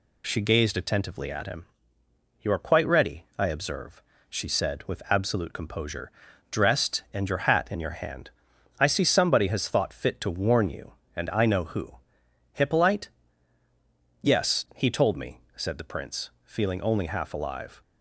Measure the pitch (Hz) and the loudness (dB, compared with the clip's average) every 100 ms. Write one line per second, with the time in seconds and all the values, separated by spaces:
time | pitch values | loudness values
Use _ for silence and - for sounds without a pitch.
0 | _ _ - 98 107 113 110 - - 104 | _ _ -4 -2 4 4 4 0 0 -2
1 | 95 90 69 71 - - 87 _ _ _ | -2 -8 -8 -6 -8 -12 -14 _ _ _
2 | _ _ _ _ 107 98 - 160 151 165 | _ _ _ _ 0 0 4 4 6 2
3 | 98 71 _ - 95 78 - 69 - - | 2 -4 _ -2 -2 -2 -6 -8 -10 -18
4 | _ _ _ - - - 76 71 - 92 | _ _ _ -8 -4 -2 -2 -4 -6 -8
5 | - 101 95 98 85 - 80 - 76 71 | 2 2 2 -4 -4 -8 -8 -8 -8 -8
6 | 64 _ - - _ 107 101 123 - - | -12 _ -20 -20 _ 2 4 4 0 -4
7 | _ 101 95 90 - 110 - 87 78 78 | _ -4 -2 0 2 2 0 -6 -6 -6
8 | - 65 - _ _ _ _ _ 147 - | -8 -10 -14 _ _ _ _ _ 0 2
9 | 180 - 180 127 98 101 - 107 95 - | 2 4 4 4 4 0 0 0 -2 -2
10 | 127 - 104 87 104 120 95 - - _ | -2 -2 -6 0 2 4 2 -4 -16 _
11 | _ - 87 98 117 95 82 107 - - | _ -8 -4 2 4 2 0 -6 -6 -14
12 | _ _ _ _ _ - 139 160 180 202 | _ _ _ _ _ -2 0 4 2 2
13 | - _ _ _ _ _ _ _ _ _ | -8 _ _ _ _ _ _ _ _ _
14 | _ _ 139 110 - - - - 127 - | _ _ 2 2 2 -4 -6 -2 -2 2
15 | 123 78 64 - _ - - 76 - - | 2 2 -8 -14 _ -8 -8 -8 -8 -8
16 | 67 - - _ _ - 98 90 107 107 | -8 -10 -12 _ _ -2 -2 0 0 0
17 | 82 92 78 78 71 65 - - _ _ | 0 -4 -4 -6 -6 -8 -12 -18 _ _